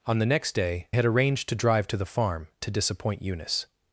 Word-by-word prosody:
On 115 -2 +1
the 110 - +3
next 145 +7 +2
day 90 0 -2
had 120 +1 +3
arranged 130 +3 +3
to 120 - -1
drive 110 -3 +3
to - - -2
the 100 -2 -3
farm, 85 -5 -2
to - - -4
disappoint 105 -2 -1
Eunice. 90 -6 -2
110 Hz, 215 wpm, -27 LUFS, 95-120 Hz, -, the